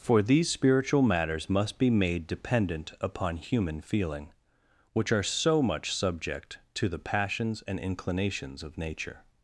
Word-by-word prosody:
For 110 -4 +5
these 150 +10 +5
spiritual 135 -1 +4
matters 80 -7 +1
must 100 +1 0
be 130 -2 +4
made 85 -6 +2
dependent 85 -4 -2
upon 85 -3 -3
human 85 -5 -2
feeling, 75 -7 -4 0.6
which 110 0 0
are 105 -3 +4
so 155 - +3
much - - 0
subject 90 -5 -4 0.2
to - - +1
the - - -6
passions 105 +2 -2
and 95 -1 -3
inclinations 95 -5 -4
of 75 - -14
nature. 80 -2 -7
100 Hz, 145 wpm, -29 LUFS, 85-115 Hz, 0.6 s, For